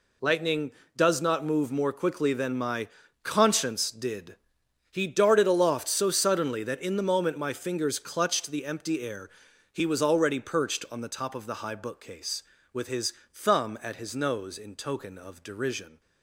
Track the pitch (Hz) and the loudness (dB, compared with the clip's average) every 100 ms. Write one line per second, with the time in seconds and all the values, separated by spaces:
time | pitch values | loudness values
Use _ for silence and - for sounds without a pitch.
0 | _ _ 139 165 165 156 143 - _ - | _ _ 0 2 2 0 -2 -8 _ 4
1 | 165 147 165 160 151 156 139 139 143 135 | 4 4 2 0 2 0 0 0 -2 0
2 | 180 175 147 127 131 127 120 117 107 - | -2 2 0 0 -2 -2 -2 -4 -8 -12
3 | _ _ - - 220 208 131 110 - 110 | _ _ -2 4 6 4 0 -4 -6 -4
4 | 123 104 87 - _ _ _ _ _ 185 | -6 -6 -12 -20 _ _ _ _ _ -4
5 | 190 139 202 214 190 180 175 135 - - | -2 4 8 8 8 6 6 4 -2 0
6 | 196 - 196 185 147 117 110 135 180 196 | 2 2 2 2 0 -2 -4 -4 -2 -2
7 | 196 185 170 147 143 123 180 180 151 127 | 2 2 2 -2 -6 -4 -4 0 0 -2
8 | - 170 175 - - 147 135 156 160 156 | -6 -2 0 0 -4 -8 -6 -8 -4 -4
9 | 120 101 92 - - _ _ - 165 151 | -4 -8 -14 -20 -20 _ _ -4 0 2
10 | 151 165 156 139 - 165 131 - - 120 | 4 4 4 0 -2 -2 0 -4 -6 -10
11 | 113 - 131 127 107 110 110 110 120 - | -10 -8 -8 -8 -8 -8 -8 -8 -10 -12
12 | - 87 - - _ _ _ 123 123 127 | -18 -12 -8 -8 _ _ _ -8 -4 -4
13 | 113 - _ - 208 185 113 107 117 113 | -4 -8 _ -4 2 2 2 -8 -10 -10
14 | 110 127 143 117 95 92 104 95 143 139 | -8 -4 -2 -2 -6 -12 -14 -10 -8 -6
15 | 101 92 92 87 82 101 135 104 85 78 | -8 -14 -16 -16 -14 -6 -4 -4 -12 -20
16 | _ _ | _ _